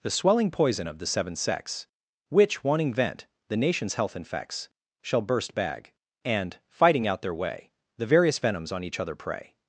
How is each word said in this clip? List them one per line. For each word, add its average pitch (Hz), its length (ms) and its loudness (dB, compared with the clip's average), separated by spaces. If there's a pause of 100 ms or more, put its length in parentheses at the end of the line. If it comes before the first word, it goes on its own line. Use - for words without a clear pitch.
The 113 60 -4
swelling 208 400 2
poison 117 380 0
of 78 120 -8
the 82 80 -8
seven 90 300 -2
sects, - 500 -6 (440)
Which, 196 340 4
wanting 147 300 0
vent, 113 320 -2 (220)
the 107 80 -2
nation's 127 380 0
health 107 220 -2
infects, - 540 -10 (320)
Shall - 180 0
burst 110 340 -2
bag; 80 380 -6 (320)
and, 101 320 -2 (120)
fighting 156 380 4
out 95 140 0
their 90 140 -4
way, - 380 -6 (260)
The 117 80 -4
various 156 320 6
venoms 92 340 -2
on 92 100 -4
each 87 160 -8
other 85 160 -4
prey. - 420 -10 (120)